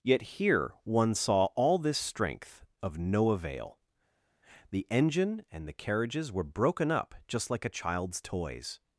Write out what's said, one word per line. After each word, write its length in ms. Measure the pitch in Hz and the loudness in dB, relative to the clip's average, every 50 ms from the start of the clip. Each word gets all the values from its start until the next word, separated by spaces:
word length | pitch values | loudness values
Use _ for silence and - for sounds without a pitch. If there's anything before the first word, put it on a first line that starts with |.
| _ | _
Yet 180 | 123 131 - | 4 4 4
here 520 | 110 - - - 196 208 156 87 67 - - _ _ | 2 -6 -6 0 2 4 4 4 2 0 -6 _ _
one 300 | 107 113 113 113 113 107 | 0 4 4 4 4 2
saw 320 | - - - 104 95 95 - _ | 0 2 2 4 4 4 2 _
all 220 | - 123 151 180 | 2 2 2 2
this 200 | 185 151 151 143 | 2 0 -2 -2
strength 680 | - - - - - 110 78 58 - - - - - - _ _ _ | -2 -4 -6 -2 -2 -2 -2 -2 -8 -12 -20 -20 -20 -20 _ _ _
of 160 | - 92 76 | -8 -6 -4
no 320 | 82 85 90 98 104 110 113 | -2 -2 0 2 4 4 4
avail. 480 | 107 92 82 73 67 62 57 - - _ _ _ _ _ _ _ _ _ _ _ _ _ _ - - - _ _ | 2 0 -2 -6 -6 -8 -10 -12 -14 _ _ _ _ _ _ _ _ _ _ _ _ _ _ -20 -20 -20 _ _
The 160 | - 98 - _ | -6 -6 -2 _
engine 540 | 113 127 147 160 143 180 190 208 220 220 - _ | 2 4 4 4 2 0 0 0 -2 -8 -10 _
and 160 | - 80 78 | -12 -10 -10
the 60 | 76 76 | -10 -12
carriages 580 | - - - 104 110 117 117 127 156 160 135 | -8 -4 -2 0 0 -2 -2 -4 -6 -6 -4
were 120 | 95 95 82 | -2 -4 -4
broken 460 | 73 - 101 113 139 - - 160 151 | -4 -2 2 2 2 2 0 0 0
up 240 | 160 131 - _ - - - | 0 0 -2 _ -12 -20 -12
just 220 | - - 113 - - | -6 -4 -4 -2 -2
like 160 | 120 113 - | -4 -4 -4
a 40 | 117 | -8
child's 520 | - - - 85 87 90 90 92 90 - | -8 -6 -4 -2 -2 -2 -2 -4 -6 -10
toys. 580 | - - 101 90 85 73 60 60 58 - - - _ _ _ | -10 -6 -4 -4 -4 -4 -8 -10 -12 -14 -14 -16 _ _ _